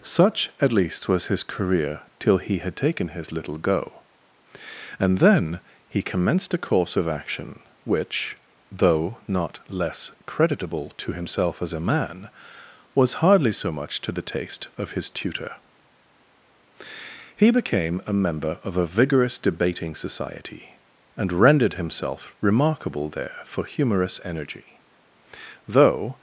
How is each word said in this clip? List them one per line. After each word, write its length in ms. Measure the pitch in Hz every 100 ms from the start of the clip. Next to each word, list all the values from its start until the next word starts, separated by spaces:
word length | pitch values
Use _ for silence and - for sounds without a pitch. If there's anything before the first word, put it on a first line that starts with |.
Such 500 | - - 196 - - -
at 140 | 135
least 340 | 110 85 - -
was 200 | 90 -
his 160 | 95
career 580 | - - 92 90 73 76 - _
till 180 | - 95
he 220 | - 92
had 160 | 90
taken 340 | - 143 170 87
his 220 | 87 80
little 260 | 80 76 78
go; 420 | 87 92 - - _ _ _ _ _ - - - - -
and 220 | 98 92
then 400 | 175 185 80 85 _ _ _
he 140 | 104
commenced 540 | - 92 90 175 -
a 80 | 175
course 320 | - 101 85
of 120 | 98 82
action 540 | 73 - - - - _ _
which, 560 | - 87 - - - - _ _ _
though 460 | 92 95 80 85 120 -
not 320 | 95 82 - -
less 440 | 95 82 - - -
creditable 680 | - - 160 123 85 80 73 -
to 140 | -
himself 480 | 87 85 - 90 -
as 120 | 87
a 140 | 82 87
man, 420 | 151 101 87 104 - - - - - _
was 300 | - 127 -
hardly 260 | 175 196 123
so 220 | 101 95
much 280 | 76 76 -
to 120 | -
the 160 | 90 -
taste 400 | - 92 - - -
of 160 | 101
his 180 | 95 -
tutor. 460 | - 92 - 80 - _ _ _ _ _ _ _ _ _ _ _ _ - - - - -
He 160 | - 220
became 500 | 240 - 98 82 90 -
a 60 |
member 480 | 101 92 78 78 85
of 140 | - 90
a 100 | 85
vigorous 500 | 92 135 135 123 -
debating 580 | 101 85 90 87 82 78
society, 840 | 85 - 71 - - - - - _ _ _ -
and 240 | 98 87
rendered 340 | 120 151 110
himself 640 | 90 82 - 69 69 - _
remarkable 680 | 101 110 156 151 - 73 76
there 320 | 73 64 - -
for 120 | -
humorous 560 | 87 - 135 98 90 -
energy. 560 | 92 85 73 - - _ _ _ _ _ _ - - - -
Though 500 | 113 135 67 104 131